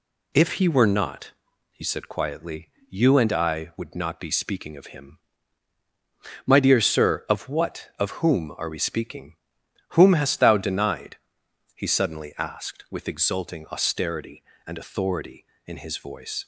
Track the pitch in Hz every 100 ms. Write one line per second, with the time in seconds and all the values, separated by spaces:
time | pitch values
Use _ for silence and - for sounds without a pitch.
0 | _ _ _ 147 165 - 185 143 110 101
1 | 76 69 - _ _ _ _ _ - 78
2 | - - 78 73 82 78 - _ _ 95
3 | 123 139 113 87 82 80 80 - 80 90
4 | 85 - 80 - - 98 - 73 - 69
5 | 69 76 _ _ _ _ _ _ _ _
6 | _ _ - - - 139 131 127 - -
7 | 104 78 - 107 - 151 - - - -
8 | 101 - 165 107 78 78 82 78 - 117
9 | 113 - 69 _ _ _ _ _ _ -
10 | 196 165 143 - 123 107 98 95 104 76
11 | 69 - _ _ _ _ _ - 92 -
12 | 92 78 76 - 78 71 - - - 90
13 | - 76 - 95 90 82 78 78 - -
14 | 87 82 69 - _ _ - 85 - -
15 | 95 90 - - _ _ - 71 82 -
16 | 71 67 64 -